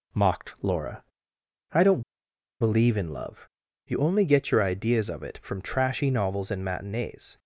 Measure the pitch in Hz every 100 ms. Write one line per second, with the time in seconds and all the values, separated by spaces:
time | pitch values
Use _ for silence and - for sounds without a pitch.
0 | _ 101 98 - - - 98 85 67 113
1 | _ _ _ _ _ _ _ 160 196 170
2 | - _ _ _ _ _ 113 107 120 107
3 | 85 69 50 - - _ _ _ _ -
4 | 151 196 170 139 - 117 98 92 110 117
5 | 101 78 71 - - 98 - - 131 123
6 | 139 123 98 98 98 95 95 92 101 110
7 | 101 - - -